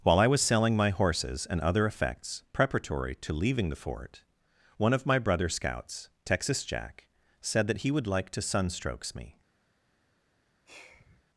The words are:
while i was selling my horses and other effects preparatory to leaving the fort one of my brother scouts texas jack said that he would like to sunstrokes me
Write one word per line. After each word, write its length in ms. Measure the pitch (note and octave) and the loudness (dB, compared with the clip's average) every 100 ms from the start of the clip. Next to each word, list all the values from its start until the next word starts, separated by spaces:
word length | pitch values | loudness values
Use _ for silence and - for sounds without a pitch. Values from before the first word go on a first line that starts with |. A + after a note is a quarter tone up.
while 140 | F#2+ F2 | 6 6
i 80 | |
was 160 | A#2 C#3 | 6 4
selling 340 | - A2+ A2+ | 4 4 4
my 140 | G#2+ G#2 | 4 2
horses 560 | F#2+ F#2 D#2+ B1+ C2 - | 2 0 0 -4 -8 -4
and 140 | E2+ | 0
other 240 | D#2 F#2+ | 2 2
effects 560 | G#2+ - C2 A#1+ - - _ | 0 0 -4 -4 -12 -14 _
preparatory 600 | - C3 B2 - D2 C2 - | 0 0 0 -4 -4 -4 -8
to 120 | - | -6
leaving 360 | D2+ G#2 C3 F2 | -2 0 0 -2
the 60 | |
fort 480 | C#2 - A1 B1+ - _ _ _ _ _ - | -4 -8 -10 -12 -18 _ _ _ _ _ 0
one 160 | A2 | 2
of 120 | C3 C#3+ | 2 2
my 120 | C3 | 0
brother 320 | A2 F2 F2 | 2 2 0
scouts 580 | - C2+ A#1+ - - - _ | -2 -4 -6 -12 -16 -18 _
texas 400 | - F2+ - C#3 | -2 0 0 -4
jack 440 | - A1+ A1+ - _ _ _ _ | -4 -8 -8 -18 _ _ _ _
said 260 | - A2+ G#2+ | -2 0 0
that 120 | A2 | 0
he 120 | C3+ | 0
would 160 | D3+ A2 | -2 0
like 220 | F#2+ F#2 | -2 -2
to 100 | - | -8
sunstrokes 720 | - G#2 F2+ - - A#1+ - | -2 -2 -2 -4 -8 -8 -12
me 220 | - A#1 _ _ _ _ _ _ _ _ _ _ _ _ _ _ - - - _ _ _ | -14 -16 _ _ _ _ _ _ _ _ _ _ _ _ _ _ -20 -20 -20 _ _ _